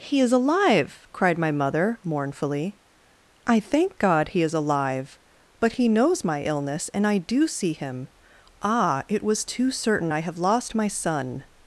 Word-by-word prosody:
'"He 280 -1 0
is 250 -2 +4
alive!" 305 +10 +3
cried 180 -4 +2
my 160 -2 +1
mother, 155 +10 0
mournfully 145 +3 -4 0.7
"I 235 -2 +5
thank 325 - 0
God 165 -7 +3
he 180 - 0
is 160 -1 0
alive; 140 -3 -2 0.4
but 230 0 +2
he 245 -1 +2
knows 260 +11 +3
my 150 -2 -1
illness, 145 +2 -3
and 200 +2 -1
I 210 -1 +2
do 250 - +1
see 185 - -2
him 135 -2 -9 0.5
Ah! 205 -11 +2
it 210 0 -1
was 215 0 0
too 255 +3 -1
certain 210 -11 0
I 150 - 0
have 170 +1 -7
lost 225 +7 0
my 220 -1 +1
son!" 145 -9 -4
180 Hz, 170 wpm, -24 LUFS, 150-230 Hz, 0.7 s, I